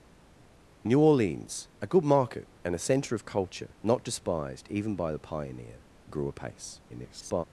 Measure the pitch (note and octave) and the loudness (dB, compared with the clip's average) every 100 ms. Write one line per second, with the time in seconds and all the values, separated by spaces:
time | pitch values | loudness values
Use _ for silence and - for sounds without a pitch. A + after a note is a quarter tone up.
0 | - - - - - - - - G#2 C3+ | -20 -20 -20 -20 -20 -20 -20 -6 2 6
1 | D#3 C#3+ G2+ B1+ G1+ - - - G2+ F#3 | 8 6 2 -2 -8 -12 -14 -12 2 2
2 | D3 C#3+ B2 - - - F2 E2+ - C3+ | 6 4 4 -6 -14 -8 -4 -2 2 0
3 | C#3 A2+ - G#2 F#2 - - - G2+ B2+ | 0 -6 -2 -2 -2 -8 -14 -6 0 0
4 | - - G#2 E2+ C#2 C2 - G#2 G#2+ G2 | 0 -6 -2 -2 -4 -10 -6 -4 -2 -2
5 | E2+ D2+ - D#2 C#2 B1 A1+ A1+ - - | -4 -4 -6 -8 -8 -10 -14 -18 -20 -20
6 | - D2+ C#2 - B1+ - - - - A#1+ | -8 -4 -4 -6 -12 -12 -16 -16 -16 -14
7 | B1 - - F#2+ E2 | -14 -16 -4 -4 -2